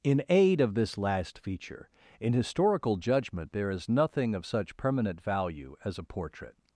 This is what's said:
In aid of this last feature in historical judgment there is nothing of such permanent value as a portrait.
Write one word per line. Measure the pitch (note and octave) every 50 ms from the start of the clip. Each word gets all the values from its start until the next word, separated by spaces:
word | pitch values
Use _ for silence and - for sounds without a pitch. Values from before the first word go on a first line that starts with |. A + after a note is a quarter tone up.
| -
In | C#3+ C3+ C#3+ - -
aid | F3 F#3+ G3 F#3+ F#3+ D3+
of | C3+ A2 G2
this | A2+ A2 G2 -
last | G#2 G2 G2 G2 F#2+ F2+ - -
feature | - - G2+ F#2+ F2 - - - - - _ _ _ _ - - _
in | G#2+ A#2 A#2+
historical | B2 A2 - - - F3+ G#3+ G#3 E3 - A#2+ G#2+
judgment | F#2 F2 A#2 B2+ C3+ B2 - - F2 D#2+ D#2
there | - G#2 G2+ G2
is | F#2+ F2+ -
nothing | - A2+ C3+ D#3 D#3 - D3 B2+ A#2 G#2
of | F#2 E2+
such | - - A2 F#2+ - -
permanent | - - C3+ C3+ C3 A2+ G2+ F2 E2+
value | - G#2 G2 G2 F#2+ F2 D#2+ D2 C2+ C2 C#2+ _ -
as | G#2 F2+ -
a | F2
portrait. | _ - G2+ E2+ D2+ - - - A1+ _ _ _ _ _